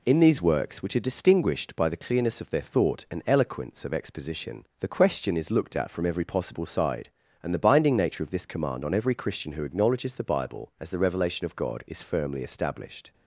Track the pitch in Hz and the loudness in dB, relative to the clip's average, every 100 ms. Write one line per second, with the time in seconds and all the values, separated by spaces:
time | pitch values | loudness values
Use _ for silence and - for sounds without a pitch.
0 | - 151 160 131 85 73 - - 95 120 | 4 6 6 6 2 2 0 -6 -2 -2
1 | 127 - - 190 101 71 - - 82 82 | -2 4 6 6 4 -2 -6 0 0 0
2 | - 123 120 - - 78 - 131 85 - | 0 0 2 -2 -4 -4 0 2 2 0
3 | - 82 - 139 - - 60 - 69 76 | -6 -6 2 2 2 -4 -10 -8 -4 -4
4 | - - 71 80 - 55 - _ 95 - | -4 -8 -8 -6 -8 -12 -16 _ -8 2
5 | 190 - - 85 78 113 - 76 - - | 2 4 -2 -2 0 -2 0 -4 -6 -2
6 | 85 85 85 92 - - 82 - 78 58 | -2 0 -2 -2 -2 -8 -4 0 0 -2
7 | - _ _ _ 85 87 104 143 151 120 | -10 _ _ _ -6 2 4 6 4 2
8 | 85 - 78 90 - 85 76 64 73 98 | 0 -2 -6 -6 -6 -4 -4 -4 -2 -2
9 | 120 123 - - 78 73 71 87 110 127 | 0 -2 -4 -6 -8 -6 -6 0 0 0
10 | 131 - 123 73 62 53 57 _ 85 90 | -4 -6 -2 -2 -2 -8 -14 _ -8 0
11 | 92 92 90 - 85 - 67 58 - - | 0 2 -2 -2 -6 -4 -4 -4 -10 -12
12 | - 85 73 69 64 - 80 78 52 - | -4 -2 -2 -4 -8 -4 -4 -4 -14 -16
13 | - _ | -18 _